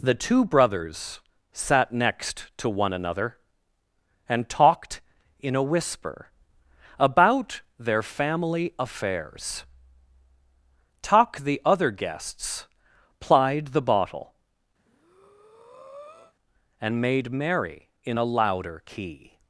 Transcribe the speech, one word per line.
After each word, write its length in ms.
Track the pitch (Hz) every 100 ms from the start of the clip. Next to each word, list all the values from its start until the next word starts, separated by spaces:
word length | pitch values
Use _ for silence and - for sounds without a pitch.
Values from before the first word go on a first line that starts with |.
The 120 | 127
two 300 | 123 - 254
brothers 720 | 233 147 123 98 82 78 - - _ _ _
sat 380 | - - 139 -
next 600 | 120 120 - - - - -
to 100 | 123
one 240 | 98 101
another, 460 | 90 90 87 117 - _ _ _ _ _ _ _ _ -
and 220 | 117 117
talked 500 | - 151 165 - - _ _ _ _
in 160 | 139
a 60 | 135
whisper 680 | 135 170 - - - - - _ _ _ _ _ - -
about 640 | 135 131 185 269 220 - _ -
their 240 | 117 110
family 720 | 110 - 147 165 165 170 170 -
affairs; 880 | 127 - 104 90 73 - - - - - - _ _ _ _ _ _ _ _ _ _ _
tuck 340 | - 208 233 -
the 240 | 143 143
other 280 | 151 185 151
guests 760 | 98 90 80 - - - - - _ _ _ _ _
plied 480 | - 143 131 147 147
the 140 | 143
bottle, 520 | 123 104 90 71 - _ _ _ _ _ _ _ 330 381 403 403 427 453 466 508 539 554 587 659 659 _ _ _ _ _
and 200 | 110 117
made 300 | 123 135 123
merry 600 | 131 151 175 90 78 _ _
in 160 | - 117
a 80 |
louder 560 | 117 120 107 92 87 80 -
key. 500 | - 92 71 67 _